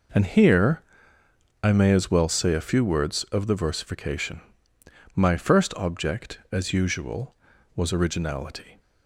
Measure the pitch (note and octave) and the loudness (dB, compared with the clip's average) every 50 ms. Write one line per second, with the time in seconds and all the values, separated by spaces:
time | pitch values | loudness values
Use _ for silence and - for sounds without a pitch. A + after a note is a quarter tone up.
0 | _ _ - G2+ G2+ - - G#3+ A3 E3+ G2 F2+ G2 B2 D#3+ - _ _ _ _ | _ _ 0 0 0 2 4 6 6 6 6 6 4 2 0 -2 _ _ _ _
1 | _ _ _ _ _ _ _ _ _ _ _ _ - G#2+ G2+ G2+ G2 G2 G2 F#2+ | _ _ _ _ _ _ _ _ _ _ _ _ 0 2 4 4 6 6 4 4
2 | F2+ - F#2+ E2+ E2 D#2+ - - - F2+ E2 D#2+ - - - B2+ B2 G2+ D#2+ D2+ | 2 2 2 2 2 0 -2 -2 0 0 0 0 -2 -2 0 0 0 0 0 0
3 | D2 D#2 - - - _ - G#2 G2+ A2 G#2 F#2+ F2 D#2 D2 - - - - - | -2 -2 -4 -8 -8 _ -4 -4 0 -2 -2 0 -2 -4 -4 -6 -8 -10 -12 -10
4 | - D2+ C#2+ C#2+ - - - - - _ _ _ _ _ _ _ _ - _ - | -6 -8 -6 -6 -8 -10 -10 -16 -18 _ _ _ _ _ _ _ _ -20 _ -20
5 | - - _ - F#2+ F2+ F2 E2+ - - E3 G3 F2+ - - - G2+ F2 E2+ - | -20 -8 _ 2 2 2 2 0 2 2 2 2 2 0 -6 -6 -6 -6 -6 -4
6 | - D2+ - - - - - - _ _ - F#2 F#2 - - F#2 F#2 F2+ - - | -4 -4 -4 -6 -10 -14 -18 -20 _ _ -6 -6 -4 -2 -2 0 0 0 -4 -6
7 | C#2+ B1 A1+ - B2+ - _ _ _ _ _ _ _ _ _ - F2 E2+ F#2 E2+ | -8 -8 -8 -8 -10 -12 _ _ _ _ _ _ _ _ _ -4 -4 -2 0 0
8 | F2 E2 - F2 E2 D#2 C#2 C2+ C#2 D2+ - - - - - _ _ _ _ _ | 0 0 -2 -4 -4 -4 -6 -8 -10 -12 -14 -18 -18 -20 -20 _ _ _ _ _
9 | _ | _